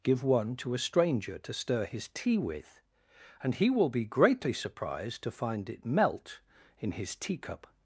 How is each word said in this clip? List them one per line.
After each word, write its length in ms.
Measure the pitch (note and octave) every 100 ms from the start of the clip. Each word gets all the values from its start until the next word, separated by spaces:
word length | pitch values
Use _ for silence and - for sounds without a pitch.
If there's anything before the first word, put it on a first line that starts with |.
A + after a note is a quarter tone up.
Give 200 | - C3
one 320 | C3+ B2+ G#2+ B2
to 160 | B2
a 60 | B2
stranger 580 | - F3 F3 B2 G2 F2
to 160 | -
stir 320 | A#2+ - A#2+
his 240 | G2+ A2 -
tea 280 | - B3 A3+
with, 440 | G#2 D2+ - - _ _ _ - - -
and 120 | C3+
he 140 | - A3
will 200 | B3+ D#3
be 160 | A#2+
greatly 480 | A2 - G3+ C4 D3
surprised 680 | - - - D#2+ C#2+ G#2+ -
to 80 | A#2
find 380 | - A#2 A2 G2
it 160 | -
melt 560 | A2+ D#3+ F3 - - - _ - - _
in 140 | G#2+
his 220 | F2 F#2+
teacup. 560 | - - F#2 - E2 - _